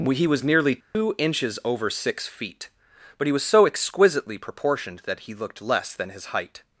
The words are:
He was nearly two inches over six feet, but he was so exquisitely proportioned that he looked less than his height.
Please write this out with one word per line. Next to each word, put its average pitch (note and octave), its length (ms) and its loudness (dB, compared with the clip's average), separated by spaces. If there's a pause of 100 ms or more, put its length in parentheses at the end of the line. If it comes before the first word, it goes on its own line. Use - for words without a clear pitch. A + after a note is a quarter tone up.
He C#3 180 2
was C#3+ 160 2
nearly D3 300 4
two G#3+ 460 -2
inches C#3 440 -2
over A2+ 280 -2
six - 360 -4
feet, - 420 -14 (500)
but C#3+ 80 0
he C#3+ 60 2
was C#3 120 0
so G#3+ 220 8
exquisitely D3 720 2
proportioned - 680 -4
that A2+ 160 -6
he A2 140 -12
looked G#2 260 -10
less G#2+ 320 -2
than F#2+ 160 -6
his G2 160 -14
height. - 380 -6 (160)